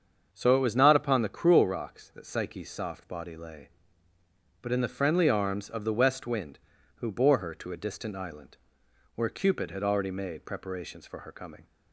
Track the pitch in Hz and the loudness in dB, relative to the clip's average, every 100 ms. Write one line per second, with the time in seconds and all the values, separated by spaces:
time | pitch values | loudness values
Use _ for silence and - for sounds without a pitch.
0 | _ _ _ - 127 131 131 113 143 147 | _ _ _ -2 2 4 2 6 6 6
1 | 143 131 107 - 170 165 98 87 73 - | 4 0 0 0 6 6 6 0 -6 -14
2 | - - - 117 101 95 85 - 92 82 | -20 -18 -8 -6 -6 -8 -10 -8 -8 -8
3 | _ 90 85 82 82 78 - _ _ _ | _ -10 -8 -10 -12 -14 -18 _ _ _
4 | _ _ _ _ _ _ 120 127 120 - | _ _ _ _ _ _ -2 0 0 0
5 | 143 175 165 107 98 101 - 113 104 110 | 2 4 4 4 0 -2 -6 -4 -2 2
6 | 131 - 117 113 76 - _ _ _ _ | 2 2 -4 -4 -4 -14 _ _ _ _
7 | 113 104 135 123 90 80 90 85 101 - | -8 2 4 4 0 -8 -10 -6 -8 -6
8 | 110 95 92 76 71 _ _ _ _ _ | -8 -8 -8 -10 -18 _ _ _ _ _
9 | _ - 113 - 196 - 92 95 101 101 | _ -4 -4 2 0 2 -4 -2 0 2
10 | 95 95 95 80 - 98 95 92 87 85 | 0 -4 -6 -8 -8 -8 -6 -8 -8 -14
11 | - 80 78 - 87 76 - _ _ | -14 -14 -12 -14 -14 -14 -20 _ _